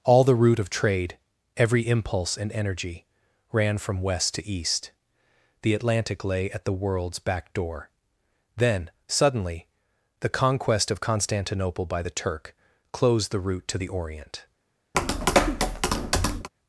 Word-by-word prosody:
All 125 +1 +9
the 135 -1 +6
route 115 0 +6
of 100 -4 -2
trade, 90 -6 0 0.4
every 120 0 +4
impulse 100 -6 0
and 105 +1 -5
energy, 95 -6 -5 0.5
ran 105 -2 +2
from 100 -2 -4
west 95 -1 +1
to - - -6
east. 90 -6 -1 0.7
The 110 - +2
Atlantic 115 -2 0
lay 95 0 -1
at - - -9
the 100 - 0
world's 95 -2 -3
back 90 -2 -4
door. 85 -5 -6 0.7
Then, 110 -8 +2 0.2
suddenly, 95 - +2 0.5
the - - 0
conquest 130 -6 +2
of 105 - -2
Constantinople 95 -4 -1
by 85 0 -3
the 90 - -5
Turk - - -5 0.4
closed 115 -6 +3
the 105 - -1
route 95 -1 -4
to - - -1
the 95 -1 -4
Orient. 80 -5 -9
100 Hz, 135 wpm, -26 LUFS, 90-115 Hz, 0.7 s, All